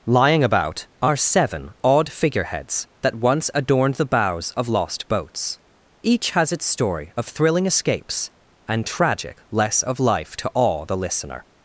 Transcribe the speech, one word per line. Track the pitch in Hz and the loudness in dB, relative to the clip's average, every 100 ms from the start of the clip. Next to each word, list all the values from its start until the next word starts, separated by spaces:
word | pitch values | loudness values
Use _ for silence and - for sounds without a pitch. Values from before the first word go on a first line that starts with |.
| - | 2
Lying | 123 135 160 | 4 6 4
about | 127 101 78 - - _ | 4 2 0 -6 -14 _
are | 131 143 | 0 0
seven | - 196 139 80 69 - | 2 2 0 -2 -10 -2
odd | 127 143 156 | 4 4 2
figureheads | - 156 107 85 76 69 - - _ | 0 0 0 -4 -6 -4 -6 -6 _
that | - | -4
once | 117 120 147 - | 0 2 2 0
adorned | 151 135 131 135 | 0 2 2 2
the | 135 | 0
bows | 143 120 98 85 - | 0 2 0 -2 -6
of | - 120 | -4 0
lost | 107 82 - - | 0 0 -6 -2
boats. | 104 73 - - - _ _ _ _ | -4 -2 -4 -4 -6 _ _ _ _
Each | 220 240 - | 0 0 0
has | 180 160 | 0 0
its | 170 - | 0 -2
story | - 110 82 76 - | 0 0 -2 -6 -8
of | 120 | -8
thrilling | - 160 170 190 | 0 2 2 0
escapes | - - 113 - - - _ _ _ - | 0 0 -4 -4 -6 -6 _ _ _ -4
and | 113 107 | -4 -4
tragic | - 165 107 65 - _ | 0 0 0 -8 -16 _
less | 107 107 - | 0 0 0
of | - 127 | -2 0
life | 123 95 78 - | 2 2 -4 -8
to | - | -6
awe | 127 117 78 | 0 0 0
the | 80 95 | -4 -4
listener. | 90 - 73 64 - _ | -2 -6 -6 -12 -16 _